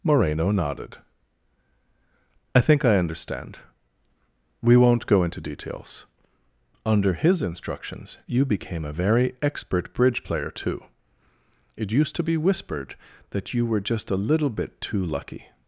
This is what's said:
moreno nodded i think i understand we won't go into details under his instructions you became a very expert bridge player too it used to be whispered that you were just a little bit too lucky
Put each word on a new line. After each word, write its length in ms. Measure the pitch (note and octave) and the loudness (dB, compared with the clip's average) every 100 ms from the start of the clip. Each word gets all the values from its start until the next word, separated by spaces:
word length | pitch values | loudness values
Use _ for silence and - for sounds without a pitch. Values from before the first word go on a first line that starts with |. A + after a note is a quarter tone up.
moreno 480 | D#3+ D3 D#2+ D#2 F2 | 2 2 4 2 0
nodded 460 | G#2 D2 C2+ A#1 - _ _ _ _ _ _ _ _ _ _ _ _ _ _ _ | 0 -2 -4 -10 -16 _ _ _ _ _ _ _ _ _ _ _ _ _ _ _
i 60 | B2 | 2
think 220 | - D3 | 4 4
i 140 | B2+ G2+ | 4 4
understand 600 | F2 D#2+ - C2 - - - _ _ _ _ _ _ _ _ _ | 2 -4 -8 -10 -10 -16 -20 _ _ _ _ _ _ _ _ _
we 140 | A#2 | 6
won't 300 | B2 B2 A#2+ | 6 8 4
go 180 | - G2 | 4 4
into 160 | F2 D#2+ | 4 -4
details 680 | D#2 D2 - - - - - _ _ _ _ _ _ _ | -10 -10 -10 -10 -12 -18 -20 _ _ _ _ _ _ _
under 280 | A2+ G#2+ G2 | 0 2 2
his 300 | E2+ D#3+ F#3 | 2 2 2
instructions 760 | F#2 E2+ - C#2+ - - - - | -2 -6 -8 -8 -10 -12 -14 -16
you 200 | - A#2+ | -4 -2
became 400 | C3+ G2+ - E2+ | 0 -2 -2 -6
a 80 | D2+ | -4
very 420 | D2+ F#2 A#2 B2+ - | -2 2 2 0 -2
expert 500 | D3 - - F2+ - | -4 -4 -2 -2 -2
bridge 300 | - B2+ A#2+ | 2 2 2
player 280 | - D#2+ D2+ | -6 -4 -4
too 340 | - - - - _ _ _ _ _ _ _ _ | -6 -6 -6 -12 _ _ _ _ _ _ _ _
it 160 | - G2+ | -10 -2
used 240 | A#2 D3+ | 0 0
to 80 | - | -2
be 140 | E3 E3 | -2 0
whispered 580 | D#3+ F#3 - D2+ C2+ - - - _ | 0 -2 -4 -8 -8 -14 -20 -20 _
that 220 | G2+ - | -8 -2
you 120 | A#2+ | -2
were 160 | A#2 G#2+ | 0 0
just 280 | G2 A2+ - | 0 -4 -2
a 60 | |
little 340 | F#2+ G#2+ D#3 D3 | -2 0 0 0
bit 320 | G#2 D#2+ _ | -2 -6 _
too 240 | - G2+ | -4 -2
lucky 440 | F2+ C#2+ - - - _ | -2 -4 -8 -16 -16 _